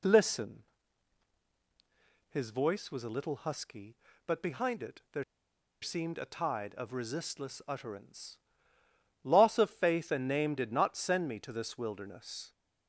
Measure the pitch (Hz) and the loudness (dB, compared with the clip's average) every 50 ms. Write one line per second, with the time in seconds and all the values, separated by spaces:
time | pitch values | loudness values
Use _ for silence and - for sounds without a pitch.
0 | - 190 208 220 185 - - - 110 104 104 - - _ _ _ _ _ _ _ | 6 8 8 8 8 6 -4 -4 -6 -8 -10 -18 -20 _ _ _ _ _ _ _
1 | _ _ _ _ _ _ _ _ _ _ _ _ _ _ _ _ _ _ _ _ | _ _ _ _ _ _ _ _ _ _ _ _ _ _ _ _ _ _ _ _
2 | _ _ _ _ _ _ - 147 123 110 107 127 139 160 190 208 - - 151 127 | _ _ _ _ _ _ -4 -4 -4 -2 0 2 2 2 2 0 -6 -8 -8 -6
3 | 117 117 110 135 143 170 143 - - - 135 - - - - 107 98 107 120 _ | -6 -4 -4 -4 -4 -4 -6 -4 -4 -6 -4 -4 -10 -12 -12 -16 -16 -16 -20 _
4 | _ - - _ _ - 165 160 - 175 131 123 240 254 240 185 113 117 - - | _ -20 -20 _ _ -4 -2 -2 -2 -8 -4 -2 -2 -2 -2 -4 -8 -10 -10 -16
5 | _ _ - 147 131 _ _ _ _ _ _ _ _ _ _ _ - - - 175 | _ _ -6 -6 -6 _ _ _ _ _ _ _ _ _ _ _ -12 -6 -4 -4
6 | 165 165 165 139 131 - - - 175 156 127 107 104 101 - - 123 107 127 127 | -4 -2 -4 -6 -8 -10 -4 -2 0 0 0 -2 -4 -6 -6 -8 -8 -6 -4 -6
7 | 120 113 131 170 160 - - - 139 131 - - - - 139 127 - 120 101 101 | -4 -4 -4 -6 -6 -6 -8 -8 -10 -10 -10 -12 -8 -8 -8 -6 -6 -8 -8 -10
8 | - - - - - - - _ _ _ _ _ _ _ _ _ _ _ _ _ | -12 -16 -18 -16 -16 -16 -16 _ _ _ _ _ _ _ _ _ _ _ _ _
9 | _ _ _ _ - 127 156 190 226 226 - - 214 - - - - 175 165 170 | _ _ _ _ 0 6 8 8 8 8 8 4 4 4 4 2 2 2 2 2
10 | 160 - 156 131 131 131 139 147 151 151 147 131 123 107 110 139 190 - - - | 0 -2 -2 0 2 2 2 2 2 0 0 -2 -2 0 2 2 2 2 0 -6
11 | - - 180 185 175 143 117 104 - - 113 113 110 - - - 120 110 104 92 | -2 0 0 0 0 -2 -4 -6 -8 -8 -6 -6 -6 -6 -6 -6 -4 -4 -4 -6
12 | 101 101 90 - - - - - - - _ _ _ _ _ _ _ | -10 -12 -12 -14 -14 -14 -12 -12 -14 -16 _ _ _ _ _ _ _